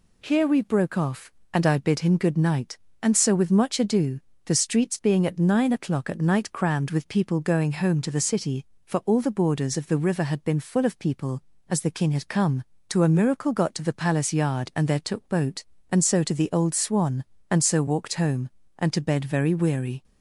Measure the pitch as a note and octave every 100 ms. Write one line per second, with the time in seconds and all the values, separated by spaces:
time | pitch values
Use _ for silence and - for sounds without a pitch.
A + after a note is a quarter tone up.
0 | _ _ - D4+ D4+ C#4+ A3 G#3 F3+ -
1 | D3 C3 - - - F3 D#3+ D3 D#3+ D3
2 | E3 F3+ F3+ D#3 E3 C#3+ A#2+ - - -
3 | A3+ A3 - F#3+ F3 G3 B3+ - G#3 G#3
4 | C#3+ C3 - - - E3 - A3+ B3 -
5 | G#3+ F#3+ F3+ F3 F3 G#3 B3+ A#3+ - D#3
6 | - E3 D#3+ G3+ G#3+ - F3 D3 C#3 D#3
7 | - G3+ F#3 E3 D#3 E3 D#3 D3 F#3 D#3+
8 | D3 D3 - G#3+ D3 C3 - - _ -
9 | - A3+ B3 G#3 E3+ D3 C3+ D#3 C#3+ D3+
10 | E3+ F3+ D3+ D3+ - D#3 - C4 B3+ -
11 | E3 C3+ C3+ C3 - - _ E3+ D#3+ -
12 | E3 C#3+ - G3+ F#3 C3 - - _ F#3
13 | E3 E3 A3+ C4+ D4 A3+ E3+ - D#3+ -
14 | E3+ D#3+ D3 D#3 D3 C3 B2+ - D3+ D3
15 | - - _ F#3 C#3 - - - _ F#3
16 | E3+ F#3 D#3+ D3+ D#3 E3+ E3+ - - G#3+
17 | D#3+ C3 - - _ E3+ - D#3+ C#3 D3+
18 | - - E3 C3 B2+ - - - E3+ E3+
19 | D3+ C#3+ C3+ C#3+ D3 F3 E3+ C#3 B2+ C3
20 | _ _